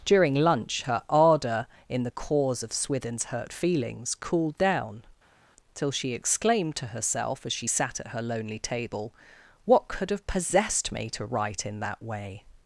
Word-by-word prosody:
During 180 -8 +6
lunch 150 -5 +3
her 115 -2 -1
ardour 150 -7 +5 0.2
in 125 0 -2
the 120 - -4
cause 135 -3 0
of 115 - -9
Swithin's 115 -4 -1
hurt 120 -2 -7
feelings 125 -9 -1
cooled 165 -3 -1
down, 145 - +1 0.7
till 145 -2 -2
she 130 -1 -2
exclaimed 195 - +2
to 130 - -5
herself, - - -2
as - - -2
she - - -3
sat - - +1
at - - -11
her 115 - -6
lonely 110 -2 -5
table, 115 -3 -5 0.5
'What - - +6
could 190 - -5
have 205 0 -3
possessed 190 +2 +2
me 110 - -6
to 105 - -6
write 105 -2 -3
in 105 0 -8
that 105 -1 -6
way!' 105 -3 -9
125 Hz, 165 wpm, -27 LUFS, 110-160 Hz, 0.7 s, During